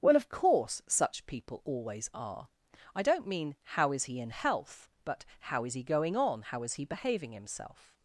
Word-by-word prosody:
Well, 295 - +10
of 295 - +5
course; 370 0 +4
such - - +3
people - - -9
always 115 -6 -4
are. - - -8 0.5
I 195 - 0
don't 325 - +4
mean 160 -7 -3
how 150 -4 +3
is 135 -1 +1
he 125 -2 -6
in 115 -1 -6
health, 115 - -2
but - - -5
how 120 -1 -2
is 125 - -3
he 130 -1 -5
going 155 - +2
on: 255 - +2
how 120 +3 -6
is 120 +1 -1
he 140 - -5
behaving 230 - -2
himself? 105 -2 -11
140 Hz, 195 wpm, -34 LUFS, 120-195 Hz, 0.5 s, Well